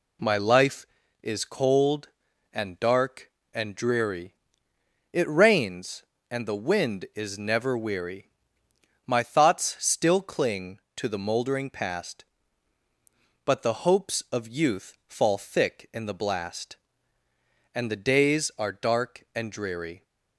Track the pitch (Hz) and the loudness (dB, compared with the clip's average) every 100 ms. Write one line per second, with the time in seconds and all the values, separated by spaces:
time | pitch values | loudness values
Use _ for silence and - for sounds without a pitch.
0 | _ _ 110 104 104 123 139 - - _ | _ _ 0 0 6 6 6 0 -20 _
1 | _ _ - 104 - - 131 135 139 151 | _ _ -8 -6 -8 -2 2 4 4 0
2 | - _ _ _ _ 113 101 90 113 127 | -6 _ _ _ _ -8 -8 -2 2 2
3 | 131 - - _ _ 120 107 95 120 120 | 0 -6 -20 _ _ -8 -8 -4 -2 0
4 | 110 90 90 _ _ _ _ _ _ _ | 0 -4 -12 _ _ _ _ _ _ _
5 | _ 165 160 151 220 196 104 90 92 - | _ -4 0 6 6 6 0 -6 -12 -16
6 | _ _ _ 120 110 101 120 208 139 98 | _ _ _ -8 -4 -4 0 0 0 -4
7 | 92 - 107 101 104 113 127 123 110 95 | -10 -10 -10 -8 -2 -2 0 -4 -4 -6
8 | 87 98 _ _ _ _ _ _ _ _ | -6 -12 _ _ _ _ _ _ _ _
9 | - 120 120 - 156 180 - - - - | -2 0 2 6 6 4 -4 -4 -4 0
10 | 165 190 185 - 131 98 92 101 _ - | 2 2 0 -2 -2 -2 -8 -16 _ -8
11 | 120 101 101 113 123 135 135 - 98 87 | -6 -4 0 0 0 -4 -6 -6 -6 -6
12 | - - _ _ _ _ _ _ _ _ | -10 -18 _ _ _ _ _ _ _ _
13 | _ _ _ _ - 135 117 117 175 190 | _ _ _ _ -2 0 0 0 2 2
14 | - - - 127 113 127 156 95 - _ | 0 -8 -4 -6 -6 -2 0 0 -8 _
15 | _ - 113 98 - - 117 - - 117 | _ 0 0 0 -2 0 0 -2 -14 -10
16 | 107 98 104 92 87 - - - _ _ | -8 -6 -4 -4 -6 -12 -16 -20 _ _
17 | _ _ _ _ _ _ _ 120 120 104 | _ _ _ _ _ _ _ -8 -6 -2
18 | 101 135 143 151 147 - 104 95 117 117 | 2 4 4 2 -2 -4 -6 -2 0 0
19 | 123 - _ 117 113 101 98 87 85 90 | -2 -10 _ -8 -8 -6 -6 -6 -8 -12
20 | _ _ _ | _ _ _